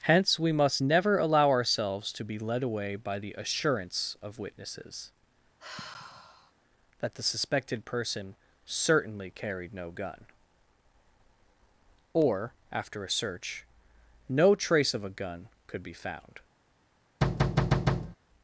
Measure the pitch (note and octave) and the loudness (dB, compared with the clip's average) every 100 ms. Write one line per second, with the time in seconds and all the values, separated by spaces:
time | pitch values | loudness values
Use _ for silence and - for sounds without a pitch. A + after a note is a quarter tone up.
0 | - E3+ F#3+ - E3 D3+ C#3+ - C3+ E3 | 6 6 6 2 2 4 4 4 4 4
1 | G3+ G3 D#3+ D#3 C#3+ B2+ A#2 - G#2 G2 | 4 2 4 6 6 4 2 0 0 -2
2 | - - G#2+ G#2+ A2 A#2+ C3 G#2+ G2+ G2+ | -6 -8 -8 -6 -2 -2 0 -2 -4 -4
3 | G2+ G2+ G2+ - G#2+ - D#3 A#2+ F2+ - | -4 -6 -6 -8 -6 -2 0 0 -2 -6
4 | - - G#2 A2 G2 - G2+ - - - | -6 -8 -12 -8 -10 -10 -14 -12 -14 -14
5 | - _ _ _ _ _ - - - - | -16 _ _ _ _ _ -16 -14 -14 -16
6 | - - - - _ _ _ _ _ _ | -18 -20 -20 -20 _ _ _ _ _ _
7 | A#2+ - - A#2+ - C#3+ - A#2+ - A#2+ | -8 -4 -4 -4 -2 -2 -2 -8 -4 -4
8 | A2+ G#2+ G2 - _ _ - - - D#3 | -4 -6 -8 -16 _ _ -10 -2 2 2
9 | F#2+ G#2 F#2 - A2+ F#2 F2 G2+ E2+ F2+ | 2 -8 -10 -8 -6 -6 -8 -8 -10 -6
10 | F#2+ - - _ _ _ _ _ _ _ | -8 -8 -20 _ _ _ _ _ _ _
11 | _ _ _ _ _ _ _ _ _ _ | _ _ _ _ _ _ _ _ _ _
12 | _ E3 D3 G2 A#2 _ _ A#2 - G#2+ | _ 4 4 2 -4 _ _ -8 -6 -10
13 | F#2+ - A2 F2+ - - - - _ - | -4 -2 -2 -4 -10 -10 -16 -20 _ -20
14 | - - - C3 F#3 G3+ - D#3+ C3+ A2+ | -20 -20 -2 4 6 6 4 4 4 -2
15 | G2+ F#2+ F#2+ E2+ G#2+ _ - G2 F2+ E2 | -8 -8 -8 -8 -14 _ -10 -10 -10 -10
16 | G2 D#2 - - _ _ _ _ _ _ | -10 -10 -14 -20 _ _ _ _ _ _
17 | _ _ - - - - - - - - | _ _ -2 2 2 2 4 4 4 0
18 | - - _ _ | -4 -14 _ _